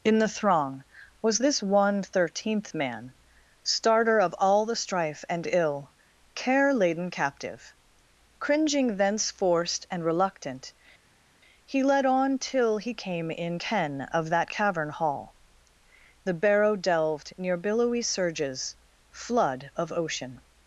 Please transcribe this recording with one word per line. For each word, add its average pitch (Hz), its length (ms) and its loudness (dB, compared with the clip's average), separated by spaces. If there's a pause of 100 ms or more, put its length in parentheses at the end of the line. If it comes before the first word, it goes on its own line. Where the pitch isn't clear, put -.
In 220 140 4
the 220 100 4
throng 151 560 0 (380)
was 220 160 0
this 277 240 2
one 202 400 2
thirteenth 202 720 -2
man, 127 400 -6 (480)
starter 226 580 2
of 180 200 2
all 202 260 4
the 226 100 -2
strife 165 540 -4
and 170 160 -4
ill, 151 460 0 (420)
care 277 400 2
laden 175 380 0
captive; - 640 -6 (640)
cringing 285 580 2
thence 202 320 0
forced 175 640 0
and 175 120 -4
reluctant, 165 720 -2 (920)
he 269 180 0
led 277 220 4
on 262 320 2
till 233 400 0
he 226 160 -6
came 170 360 -6
in 170 300 -6
ken 151 460 -2
of 160 260 -4
that 170 220 0
cavern 175 400 -2
hall, 139 440 -4 (920)
the 185 80 -2
barrow 208 420 2
delved 160 600 0
near 180 180 -2
billowy 233 460 0
surges, 160 760 -4 (360)
flood 143 640 -2
of 165 160 -6
ocean. 147 480 -6 (260)